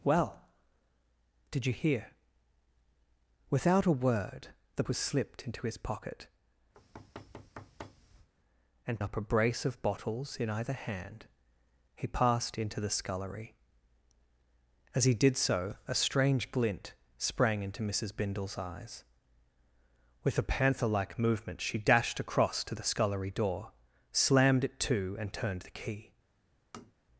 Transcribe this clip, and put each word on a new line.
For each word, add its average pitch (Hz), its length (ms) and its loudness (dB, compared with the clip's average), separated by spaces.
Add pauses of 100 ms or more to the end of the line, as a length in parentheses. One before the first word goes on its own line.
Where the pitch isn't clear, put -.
"Well! 151 460 2 (1000)
did 127 160 -2
you 123 60 0
hear?" 143 380 0 (1400)
Without 175 340 4
a 185 60 6
word 123 560 0 (280)
the - 120 0
was - 120 -2
slipped - 480 -2
into - 180 -8
his 113 140 -4
pocket, - 480 -8 (2500)
and 117 140 -2
up 101 160 -2
a 107 40 0
brace 113 440 2
of 131 180 -2
bottles 110 540 -2
in 113 120 0
either 113 240 -2
hand 101 540 -8 (680)
he 127 100 -6
passed 120 500 2
into 110 220 -4
the 104 100 -2
scullery. 98 640 -6 (1400)
As 127 80 2
he 123 100 6
did 131 220 6
so 98 400 -2 (140)
a 131 60 -2
strange 135 580 2
glint 113 400 -2 (240)
sprang 107 460 0
into 98 200 -6
Missus 104 300 -4
Bindle's 98 440 -4
eyes. 90 460 -10 (1200)
With - 160 2
a 117 40 0
panther 131 440 2
like 101 320 0
movement 113 400 0
she - 200 -4
dashed 117 420 4
across - 420 0
to - 120 -6
the 104 80 -8
scullery 98 480 0
door, 101 420 -2 (400)
slammed 131 500 6
it - 180 -6
to 98 380 0
and 104 140 -4
turned 95 300 -2
the - 80 -18
key. - 420 -10 (1080)